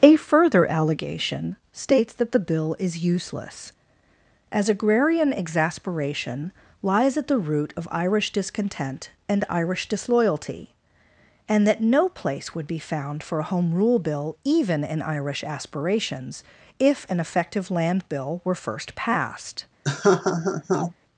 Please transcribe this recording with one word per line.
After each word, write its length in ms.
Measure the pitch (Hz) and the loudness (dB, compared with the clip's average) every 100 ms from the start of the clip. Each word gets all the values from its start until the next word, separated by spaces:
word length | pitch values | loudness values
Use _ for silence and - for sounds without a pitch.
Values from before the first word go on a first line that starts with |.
A 120 | 294 | 10
further 520 | 311 - 302 339 196 - | 8 6 4 6 4 4
allegation 920 | 160 156 156 147 156 - 135 165 190 _ | 2 0 0 -4 -6 -6 -4 -6 -8 _
states 400 | - - 269 226 | -16 2 2 2
that 180 | - 233 | -2 0
the 80 | 247 | 0
Bill 340 | 165 160 156 - | 0 -2 -2 -2
is 240 | 190 165 | -4 -2
useless, 720 | 175 175 - 127 110 - - _ _ _ _ _ _ _ _ | 0 0 -4 -12 -12 -16 -20 _ _ _ _ _ _ _ _
as 200 | 208 208 | 0 2
agrarian 640 | 202 214 214 302 330 294 | 2 4 4 4 4 2
exasperation 1200 | - 165 160 160 - - 165 143 151 - 123 165 - _ _ | 0 -2 0 0 -2 -6 -4 -4 -4 -6 -6 -8 -12 _ _
lies 360 | 196 196 269 285 | 0 2 2 0
at 100 | - | 0
the 100 | 269 | 0
root 360 | 156 151 151 - | 2 -2 -2 -6
of 100 | 165 | -6
Irish 400 | 170 180 214 208 | -2 0 0 0
discontent 800 | 202 185 - 202 - 135 131 - _ - | -4 -4 -4 -4 -4 -6 -6 -14 _ -2
and 160 | 202 202 | 0 0
Irish 400 | 175 165 185 - | 0 0 -2 -4
disloyalty, 800 | 202 - 240 226 151 - 76 - _ _ _ _ _ _ _ - | -6 2 2 4 0 -6 -12 -14 _ _ _ _ _ _ _ 0
and 180 | 214 208 | 4 4
that 140 | 202 | 4
no 260 | 226 269 359 | 4 4 2
place 480 | - 156 139 - 175 | -2 -4 -4 -8 -10
would 120 | 147 | -6
be 120 | 165 | -8
found 420 | - 156 139 151 | -4 -6 -4 -8
for 180 | - 160 | -6 -6
a 100 | 151 | -2
Home 260 | 180 175 | 0 0
Rule 240 | 170 226 240 | 2 2 2
Bill 400 | 160 147 151 - | 0 -4 -6 -6
even 380 | 269 330 220 151 | 0 0 2 0
in 180 | 147 156 | -2 -4
Irish 420 | 127 151 143 135 | -4 -4 -4 -6
aspirations 1000 | - 143 - 147 160 220 - 131 131 - - - - _ | -8 -8 -8 -6 -2 -2 -2 -8 -10 -14 -18 -20 -20 _
if 320 | 269 277 - | 0 0 -4
an 100 | 175 | -4
effective 520 | 160 180 170 208 175 | 0 -2 -2 -6 -2
Land 360 | 180 165 185 - | -2 0 -2 -2
Bill 320 | 143 135 175 | -6 -6 -6
were 120 | 185 | -4
first 380 | 180 - 107 - | -4 -6 -8 -10
passed. 720 | - - 190 123 - - - - _ - 143 202 180 185 175 165 - - 180 170 - _ | -8 -2 -2 -2 -8 -14 -16 -18 _ -6 2 4 4 2 -2 -2 -4 -2 0 0 -6 _